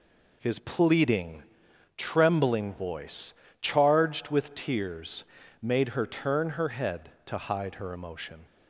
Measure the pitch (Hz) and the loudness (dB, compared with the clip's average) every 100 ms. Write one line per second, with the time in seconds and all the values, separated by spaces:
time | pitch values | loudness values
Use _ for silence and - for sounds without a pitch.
0 | _ _ _ _ 120 107 - - 170 165 | _ _ _ _ -4 -4 -8 2 6 6
1 | 147 104 82 80 - _ _ _ _ - | 6 2 -2 -14 -20 _ _ _ _ -12
2 | - 160 160 170 135 113 101 95 92 78 | 0 4 6 6 2 2 -2 -6 -6 -6
3 | 71 - - - - _ - 151 143 156 | -10 -12 -14 -18 -20 _ 0 4 6 6
4 | 160 147 - 147 - - - 117 98 82 | 2 -2 0 -2 -2 -10 -4 -2 -2 -8
5 | 82 - - - - _ 113 127 131 131 | -10 -12 -14 -20 -20 _ 0 2 2 0
6 | 107 - 139 143 165 147 156 117 113 85 | -4 -4 -2 0 -2 -4 -6 -2 -4 -4
7 | 82 _ - 104 - 101 98 - 95 90 | -12 _ -8 -8 -4 -4 -4 -8 -10 -8
8 | 87 82 - 82 80 _ | -12 -12 -14 -14 -20 _